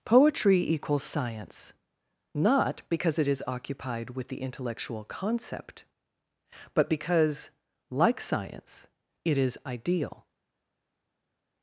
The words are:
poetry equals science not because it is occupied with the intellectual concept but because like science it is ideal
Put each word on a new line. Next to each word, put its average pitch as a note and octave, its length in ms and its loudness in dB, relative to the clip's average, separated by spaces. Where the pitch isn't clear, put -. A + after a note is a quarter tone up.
poetry A#3+ 540 6
equals D3 440 0
science A#2 680 -6
not E3+ 560 0
because E3 300 0
it D3 80 2
is C#3 180 0
occupied B2 680 -6
with B2 180 -6
the - 120 -6
intellectual B2 640 -6
concept - 800 -6
but D3+ 160 4
because D#3+ 640 2
like E3 300 2
science - 680 -8
it D3+ 120 2
is C3 300 0
ideal C3+ 600 -4